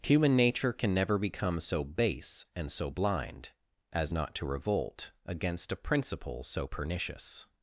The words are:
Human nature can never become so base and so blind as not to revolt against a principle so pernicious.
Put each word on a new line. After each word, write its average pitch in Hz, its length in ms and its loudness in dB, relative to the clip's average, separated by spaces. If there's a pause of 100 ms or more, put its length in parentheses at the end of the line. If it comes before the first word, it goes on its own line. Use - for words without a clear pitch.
Human 147 320 6
nature 123 380 4
can 101 200 0
never 95 240 2
become 95 420 0
so 80 240 0
base 78 640 -2 (100)
and 80 160 -4
so - 180 0
blind 92 640 -2 (400)
as 80 220 0
not 80 240 0
to - 120 -4
revolt 69 640 -2 (140)
against 87 460 -2
a 95 40 -2
principle 78 680 -2
so - 220 -2
pernicious. - 840 -4 (160)